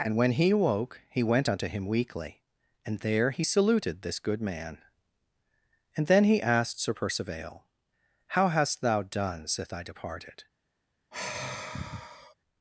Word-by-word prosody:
And 110 0 -1
when 125 +1 +5
he 165 +8 +4
awoke 165 - +1
he 125 - 0
went 120 +5 +3
unto 100 - -1
him 100 -3 -6
weakly, 110 -8 -4 0.4
and 105 -2 -5
there 110 +4 +2
he 160 +5 -3
saluted 200 - +2
this - - -5
good 105 +1 -3
man. 80 -7 -6 1.2
And 155 -1 0
then 195 +3 +8
he 215 0 +5
asked 115 -1 +1
Sir - - 0
Percivale: - - -5 0.7
How 190 +1 +4
hast 155 -4 +1
thou 110 -4 +2
done 95 -5 -5
sith - - -2
I - - -8
departed? - - -12
115 Hz, 140 wpm, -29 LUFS, 100-155 Hz, 1.2 s, then